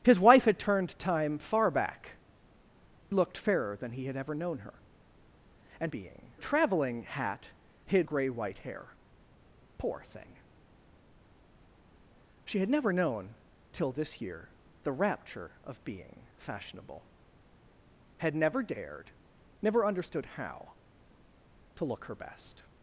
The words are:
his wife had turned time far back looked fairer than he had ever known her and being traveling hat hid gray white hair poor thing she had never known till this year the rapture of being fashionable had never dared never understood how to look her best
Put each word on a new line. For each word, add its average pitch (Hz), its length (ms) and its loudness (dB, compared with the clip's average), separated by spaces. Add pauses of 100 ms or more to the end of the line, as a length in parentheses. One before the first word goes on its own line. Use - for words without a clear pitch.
his 233 160 10
wife 240 260 10
had 214 120 4
turned 196 400 0
time 156 400 0
far 220 320 2
back - 480 -2 (960)
looked 185 240 2
fairer 120 400 0
than 120 160 -8
he 131 140 -6
had 135 100 -6
ever 139 180 -4
known 165 240 -4
her - 240 -16 (960)
and 160 140 -4
being - 460 -12
traveling 165 680 0
hat 117 480 -6 (340)
hid 185 220 2
gray 139 260 0
white 110 300 -4
hair 101 380 -14 (840)
poor 175 240 -4
thing - 360 -18 (2000)
she - 140 -2
had 190 100 2
never 262 240 2
known 113 440 0 (340)
till 135 220 -2
this 147 280 -6
year 85 300 -10 (320)
the 147 80 -2
rapture 135 640 -4 (100)
of - 220 -14
being - 520 -14
fashionable - 720 -12 (1080)
had 156 200 -2
never 160 280 2
dared 92 500 -8 (480)
never 214 240 2
understood 175 420 -2 (100)
how 87 400 -12 (1000)
to - 80 -2
look 123 220 -6
her 107 100 -10
best - 480 -16 (180)